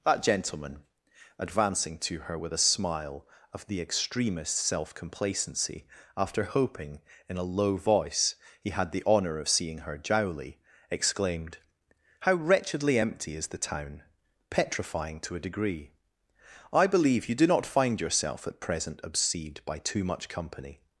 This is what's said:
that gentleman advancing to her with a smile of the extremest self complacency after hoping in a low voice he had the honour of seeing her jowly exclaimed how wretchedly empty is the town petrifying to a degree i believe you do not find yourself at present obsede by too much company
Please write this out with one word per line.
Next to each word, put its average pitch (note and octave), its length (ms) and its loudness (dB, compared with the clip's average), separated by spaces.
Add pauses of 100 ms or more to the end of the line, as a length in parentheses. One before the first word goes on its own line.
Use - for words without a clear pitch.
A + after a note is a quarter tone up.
that D3+ 200 4
gentleman D2+ 580 0 (560)
advancing F#2+ 600 0
to E2 220 -4
her E2+ 160 -6
with E2 180 -6
a - 140 2
smile D#2 580 -2 (260)
of - 160 -12
the F#2+ 140 -4
extremest F2+ 720 -2
self - 380 -2
complacency - 960 -4 (280)
after G2 280 0
hoping D#2 580 -2 (260)
in F#2 80 -6
a F2+ 80 -2
low G2 320 2
voice F2+ 600 2 (260)
he G#2 80 -4
had F2 220 0
the F#2+ 140 -2
honour F#2+ 320 4
of D2 120 -4
seeing D#2+ 320 -2
her D2+ 180 -8
jowly F2 600 0 (340)
exclaimed E2+ 680 -2 (640)
how F#3 160 4
wretchedly D3+ 640 4
empty F2+ 380 -2
is D#2 100 -4
the - 120 -8
town D2 440 -6 (480)
petrifying D#2+ 720 -2
to - 140 -8
a E2 60 -4
degree F2+ 520 -4 (840)
i F3 120 6
believe D3 420 4
you A#2+ 60 0
do D#3 120 6
not E3+ 180 4
find B2+ 340 2
yourself - 480 -2
at - 140 -8
present E2 420 -4
obsede D#2 600 -4
by D#2 140 -4
too - 260 -2
much F2+ 240 -2
company D2+ 520 -8 (200)